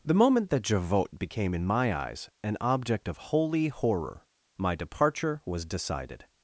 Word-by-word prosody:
The 160 +2 +3
moment 235 -1 +6
that 140 -5 +1
Javotte 95 -2 +1
became 95 -4 -2
in 85 0 -2
my 110 +2 +2
eyes 65 -4 -6 0.2
an 105 0 -2
object 120 -3 0
of - - -5
holy 155 +1 +1
horror, 110 - -2 0.3
my 95 -1 0
departure 150 - 0
was 85 -2 -5
decided. - - -5
115 Hz, 160 wpm, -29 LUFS, 90-155 Hz, 0.3 s, moment